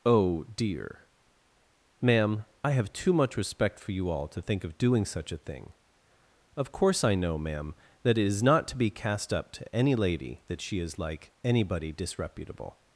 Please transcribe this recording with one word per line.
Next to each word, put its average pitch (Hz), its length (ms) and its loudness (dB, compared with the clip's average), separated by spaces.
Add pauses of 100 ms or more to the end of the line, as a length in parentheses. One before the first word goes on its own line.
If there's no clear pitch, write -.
"Oh 95 420 4 (100)
dear! 85 520 -4 (920)
ma'am, 107 440 4 (180)
I 143 80 0
have 123 200 0
too - 220 0
much 147 240 2
respect - 420 -2
for - 120 -10
you 92 180 -2
all 73 200 -2
to - 120 -8
think 98 220 -2
of 82 160 -10
doing 123 260 2
such - 260 -8
a 82 60 -8
thing! - 360 -14 (840)
Of 139 140 -4
course 190 320 2
I 107 100 4
know, 87 240 0
ma'am, 76 380 -6 (260)
that 117 160 2
it 107 80 2
is 101 160 0
not 143 280 4
to 135 80 -10
be 120 120 0
cast - 420 -4
up 82 200 -4
to - 240 -14
any 131 180 4
lady 85 540 -2
that 90 120 -6
she - 200 -4
is 85 180 -6
like 80 360 -8 (100)
anybody 92 480 2
disreputable." - 880 -8 (160)